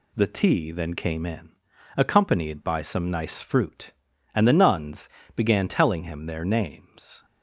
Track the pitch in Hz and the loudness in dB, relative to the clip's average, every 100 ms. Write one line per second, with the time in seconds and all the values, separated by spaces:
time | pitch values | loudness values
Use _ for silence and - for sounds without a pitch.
0 | _ - 101 - 202 104 78 85 82 85 | _ -2 -2 2 2 2 -2 -4 -4 -2
1 | 87 80 82 76 - _ _ _ - - | -4 -2 -6 -8 -16 _ _ _ -8 -2
2 | 139 208 190 90 78 76 - 80 80 92 | 4 4 4 0 0 -4 -4 -4 -2 -4
3 | 87 87 80 - - 131 104 - - _ | -2 -2 -6 -10 -2 0 0 -10 -20 _
4 | _ _ _ 107 110 160 175 90 73 76 | _ _ _ 2 4 6 4 2 -6 -12
5 | - - - - 113 104 92 - 147 85 | -16 -20 -12 -4 2 2 0 2 2 2
6 | 82 76 80 80 87 113 85 71 _ - | -6 -8 -8 -4 0 0 -2 -8 _ -20
7 | - - _ _ | -20 -20 _ _